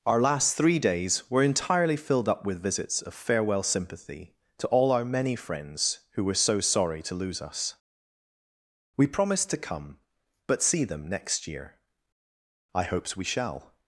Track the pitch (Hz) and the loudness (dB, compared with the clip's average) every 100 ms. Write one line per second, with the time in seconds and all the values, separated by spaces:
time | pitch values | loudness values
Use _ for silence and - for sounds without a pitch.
0 | - 117 131 143 - - 160 170 113 87 | 4 4 4 2 0 4 4 4 2 2
1 | 92 - - 127 139 139 - 180 170 147 | 0 -2 0 4 4 2 0 2 2 0
2 | - 131 110 95 98 90 95 92 - - | 2 2 2 0 -2 -2 -2 -2 -2 -4
3 | - - - 117 107 98 95 98 87 - | -6 -8 0 2 2 0 0 -2 -2 -10
4 | - 73 82 _ _ - - 127 135 123 | -12 -12 -14 _ _ -6 2 4 4 2
5 | 120 127 131 117 - 78 73 76 - - | 0 -2 -2 -4 -6 -8 -8 -4 -4 -4
6 | _ - 98 95 - 104 - 107 87 80 | _ -2 0 2 2 2 2 2 0 -2
7 | - 90 95 90 78 - - - _ _ | -6 -6 -4 -6 -10 -8 -8 -8 _ _
8 | _ _ _ _ _ _ _ _ _ - | _ _ _ _ _ _ _ _ _ 2
9 | 139 - 202 196 - 156 - - 73 - | 2 4 0 0 -2 -4 -4 -8 -8 -16
10 | _ _ _ _ - 131 - 175 110 78 | _ _ _ _ -2 0 2 0 -2 -4
11 | 76 95 - - - 71 69 _ _ _ | -6 -6 -4 -6 -6 -10 -12 _ _ _
12 | _ _ _ _ _ _ _ 92 87 90 | _ _ _ _ _ _ _ -4 0 -2
13 | - 95 92 127 120 67 - _ | -4 -6 -4 -4 -4 -8 -14 _